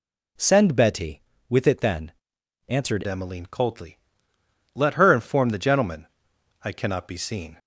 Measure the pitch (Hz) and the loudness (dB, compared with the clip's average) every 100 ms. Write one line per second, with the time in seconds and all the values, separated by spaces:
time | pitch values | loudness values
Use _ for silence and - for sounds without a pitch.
0 | _ _ _ _ - 196 208 123 110 - | _ _ _ _ 4 4 4 4 2 0
1 | 80 71 _ _ _ 123 147 127 117 82 | -10 -12 _ _ _ 2 2 2 -2 -4
2 | 78 _ _ _ _ _ - 131 - 104 | -10 _ _ _ _ _ -6 -6 -2 -4
3 | 98 95 92 92 87 - 123 - 85 _ | -4 -6 -8 -10 -12 -4 -4 -4 -18 _
4 | _ _ _ _ _ _ _ - 143 139 | _ _ _ _ _ _ _ -2 -2 4
5 | 190 127 - 143 120 104 139 139 104 78 | 4 4 2 0 0 0 0 0 0 -6
6 | - _ _ _ _ _ 107 - 110 92 | -18 _ _ _ _ _ -10 -6 -4 -4
7 | - 87 - 104 80 80 | -6 -10 -8 -10 -12 -18